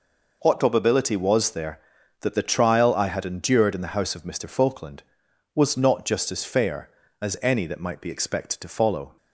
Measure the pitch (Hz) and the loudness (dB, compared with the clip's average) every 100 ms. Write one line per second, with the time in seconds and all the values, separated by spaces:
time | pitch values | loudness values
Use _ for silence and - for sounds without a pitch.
0 | _ _ _ _ 160 131 131 113 117 131 | _ _ _ _ 2 4 2 4 4 2
1 | 127 101 92 110 - - 78 78 _ _ | 0 -2 2 2 0 -6 -8 -10 _ _
2 | _ _ - - - - 117 113 120 90 | _ _ -2 -2 -2 2 4 4 4 2
3 | 98 90 90 90 104 127 104 92 87 104 | -2 -2 -6 -6 2 4 4 0 -4 -4
4 | 95 87 87 - - - 131 131 76 71 | -4 -6 -10 -10 -6 0 0 0 -14 -16
5 | _ _ _ _ _ - 143 127 131 117 | _ _ _ _ _ 0 2 4 4 2
6 | - 101 - 90 - 131 104 71 - _ | -2 -4 -4 -8 -2 0 0 -4 -12 _
7 | _ _ 104 - 123 123 82 82 87 85 | _ _ -6 -2 0 0 -2 -6 -8 -8
8 | 85 71 - 87 - - 85 - 110 82 | -8 -6 -4 -6 -6 -10 -10 0 0 0
9 | 67 _ _ | -8 _ _